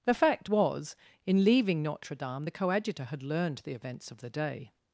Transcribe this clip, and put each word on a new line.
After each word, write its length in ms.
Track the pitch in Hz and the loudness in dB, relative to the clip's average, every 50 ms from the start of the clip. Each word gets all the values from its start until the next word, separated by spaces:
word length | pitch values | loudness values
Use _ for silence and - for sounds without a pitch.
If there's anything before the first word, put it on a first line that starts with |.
| _ | _
The 80 | - 240 | 0 4
fact 360 | - 320 311 262 - - | 4 4 4 4 2 -2
was, 480 | 185 208 208 185 139 - 143 151 - - _ _ - _ _ _ | 0 2 4 4 2 2 -4 -8 -10 -14 _ _ -20 _ _ _
in 180 | 190 190 196 196 | 2 4 6 6
leaving 400 | 208 240 262 226 196 175 156 151 | 6 6 6 4 2 0 0 -2
Notre 320 | 151 151 - - - 147 | -4 -4 -6 -10 -12 -10
Dame 300 | 131 143 131 127 135 151 | -8 -6 -6 -6 -6 -8
the 80 | 170 | -8
coadjutor 540 | _ - 196 180 185 214 208 226 170 - 131 | _ -2 -2 0 0 0 -2 -4 -6 -6 -8
had 200 | 113 143 135 131 | -8 -8 -8 -6
learned 360 | 139 151 165 180 170 143 - | -4 -2 -2 -2 -2 -4 -6
the 140 | _ 147 135 | _ -10 -10
events 380 | 113 - 131 123 - - - | -10 -10 -10 -12 -12 -12 -16
of 60 | 120 | -16
the 120 | 107 - 123 | -14 -14 -10
day. 420 | - 151 151 147 131 110 87 - _ _ _ _ | -6 -4 -4 -4 -6 -10 -12 -16 _ _ _ _